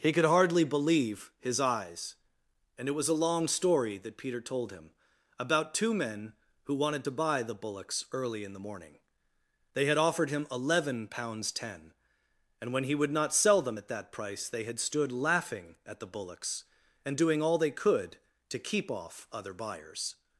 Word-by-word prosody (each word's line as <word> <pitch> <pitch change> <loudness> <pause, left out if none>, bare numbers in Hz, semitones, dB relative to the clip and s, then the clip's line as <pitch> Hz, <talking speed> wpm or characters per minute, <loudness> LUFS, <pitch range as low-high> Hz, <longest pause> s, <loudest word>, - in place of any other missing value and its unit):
He 155 +1 +4
could 170 0 +6
hardly 175 +1 +6
believe 145 -8 +1
his 125 0 0
eyes, 110 -11 -1 0.6
and 125 - -8
it 140 - +1
was 150 0 +1
a 165 0 +2
long 165 0 +2
story 125 - +2
that 110 +3 -13
Peter 125 -2 -6
told 120 -2 -5
him 80 -5 -17 0.5
about 155 +5 +1
two 225 +2 +3
men 110 - -4 0.3
who 140 - -3
wanted 145 0 0
to 145 - -3
buy 150 -2 +1
the 115 -3 -8
bullocks 100 -2 -5
early 115 -5 -4
in 100 - -12
the 95 - -14
morning. 90 -8 -13 0.7
They 140 +1 +2
had 150 0 +5
offered 165 0 +3
him 145 0 -2
eleven 130 -4 0
pounds 110 -3 -4
ten, 85 -9 -8 0.7
and 120 +2 -7
when 130 +1 0
he 145 +3 +1
would 150 0 +1
not 155 0 +1
sell 200 +4 +8
them 125 -8 -5
at 105 -1 -11
that - - -7
price 100 -2 -6
they 110 - -4
had 115 +1 -6
stood 145 +1 0
laughing 130 - 0
at - - -13
the - - -9
bullocks - - -6 0.4
and 140 0 -3
doing 160 -1 +3
all 160 +2 +4
they 160 -2 +2
could 450 - +1 0.3
to - - -4
keep - - -2
off - - -9
other - - -9
buyers. - - -7
135 Hz, 185 wpm, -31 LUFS, 110-155 Hz, 0.7 s, sell